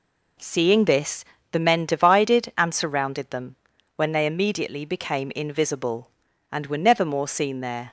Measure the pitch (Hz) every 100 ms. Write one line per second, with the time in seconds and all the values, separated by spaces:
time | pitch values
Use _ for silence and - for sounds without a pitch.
0 | _ _ _ _ - - 170 214 185 139
1 | 147 - - _ _ 165 165 165 160 160
2 | 175 196 214 240 - - 170 - 160 143
3 | 135 139 131 127 127 - _ _ _ -
4 | 156 156 151 165 208 202 - 143 151 180
5 | - 143 135 - 151 143 147 139 131 117
6 | 123 _ _ _ _ 147 143 147 196 240
7 | 170 143 143 - 143 131 127 120 120